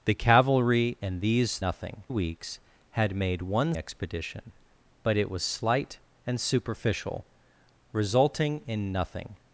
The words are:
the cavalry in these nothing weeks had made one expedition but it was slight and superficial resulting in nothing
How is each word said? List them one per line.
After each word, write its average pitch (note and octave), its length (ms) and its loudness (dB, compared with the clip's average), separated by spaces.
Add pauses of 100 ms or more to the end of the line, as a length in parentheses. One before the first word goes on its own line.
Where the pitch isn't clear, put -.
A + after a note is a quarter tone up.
the A2 100 2
cavalry A#2+ 840 4
in F#2 180 -4
these A2+ 420 2
nothing F#2+ 460 -4
weeks F2 520 -4 (320)
had G2+ 260 0
made F#2 240 -2
one A2+ 360 0
expedition - 760 -8 (520)
but A2 140 2
it G2 120 0
was F#2 140 -4
slight - 560 -2 (260)
and B2 140 -2
superficial - 880 -2 (680)
resulting C#3 760 2
in G#2 260 -4
nothing F#2 420 -4 (180)